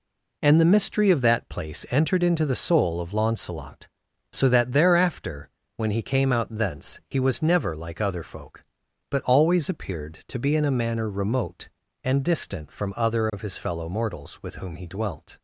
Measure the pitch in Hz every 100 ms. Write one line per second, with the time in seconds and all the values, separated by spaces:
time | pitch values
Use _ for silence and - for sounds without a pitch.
0 | _ _ _ _ 147 156 165 202 - -
1 | 208 156 120 117 _ - 80 78 - 127
2 | 160 185 175 165 151 127 - 165 90 85
3 | 87 104 110 113 - 82 - - - _
4 | _ _ _ - 135 120 123 131 180 175
5 | 180 - - 73 - _ _ - 110 107
6 | - 135 135 120 113 110 101 73 - -
7 | _ 139 131 123 156 175 104 78 82 85
8 | 104 87 - 80 69 - _ _ _ _
9 | _ 139 - 131 160 180 156 170 - 85
10 | 76 80 - 123 139 151 147 127 117 113
11 | 110 98 98 127 87 - - _ _ _
12 | 127 139 139 165 - 85 76 - 98 110
13 | 113 113 110 107 104 - 98 85 82 98
14 | 113 78 73 - 90 - 92 80 90 95
15 | 107 80 - -